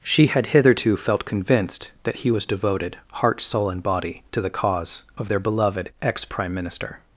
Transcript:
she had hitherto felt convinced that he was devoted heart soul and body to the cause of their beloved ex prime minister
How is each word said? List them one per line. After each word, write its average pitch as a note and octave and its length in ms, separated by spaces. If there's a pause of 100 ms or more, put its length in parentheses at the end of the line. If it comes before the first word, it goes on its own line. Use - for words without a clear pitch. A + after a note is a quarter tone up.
she - 240
had B2+ 200
hitherto B2 500
felt - 280
convinced G2+ 640 (120)
that A2+ 140
he B2 140
was A2 160
devoted F#2+ 520 (140)
heart - 300
soul G#2 280
and F#2 140
body F#2+ 480
to A2+ 100
the F#2+ 80
cause F2+ 540 (140)
of G#2 120
their G2+ 120
beloved G2+ 500 (120)
ex - 220
prime F2+ 300
minister - 460 (160)